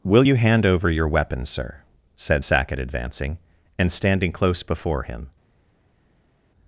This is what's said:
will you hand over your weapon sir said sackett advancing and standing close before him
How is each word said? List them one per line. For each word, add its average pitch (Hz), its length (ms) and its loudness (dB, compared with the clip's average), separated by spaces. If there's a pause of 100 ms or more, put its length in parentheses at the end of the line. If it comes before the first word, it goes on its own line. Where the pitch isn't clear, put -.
will 107 200 6
you 139 140 4
hand 113 300 4
over 92 240 2
your 80 200 0
weapon 73 360 -2
sir - 340 -10 (360)
said 73 300 -2
sackett 67 400 -2
advancing 64 580 -8 (400)
and 90 140 0
standing 95 400 0
close 92 320 -2
before 80 400 -4
him 60 260 -12 (1400)